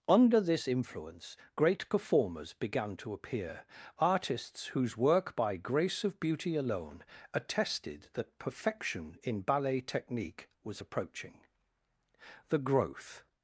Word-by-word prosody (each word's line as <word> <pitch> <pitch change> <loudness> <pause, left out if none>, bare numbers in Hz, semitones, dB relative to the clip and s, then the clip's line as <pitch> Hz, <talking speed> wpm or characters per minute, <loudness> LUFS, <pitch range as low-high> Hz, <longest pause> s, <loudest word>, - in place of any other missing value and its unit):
Under 230 +4 +9
this 165 -6 +1
influence 85 -10 -4 0.2
great 165 +6 +4
performers 90 - +1
began 105 -3 -3
to - - -8
appear, - - -7 0.3
artists - - +1
whose 125 -5 -1
work, 160 - +4
by 100 -3 +1
grace 150 - +1
of 200 -2 -1
beauty 160 +1 -1
alone, 95 - -3 0.3
attested 75 -1 -2
that - - -7
perfection 95 - -4
in 115 -6 -3
ballet 135 +4 +2
technique 125 -3 -5
was - - -9
approaching. - - -7 1.0
The 160 - +2
growth 130 - 0
130 Hz, 115 wpm, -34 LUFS, 100-165 Hz, 1.0 s, Under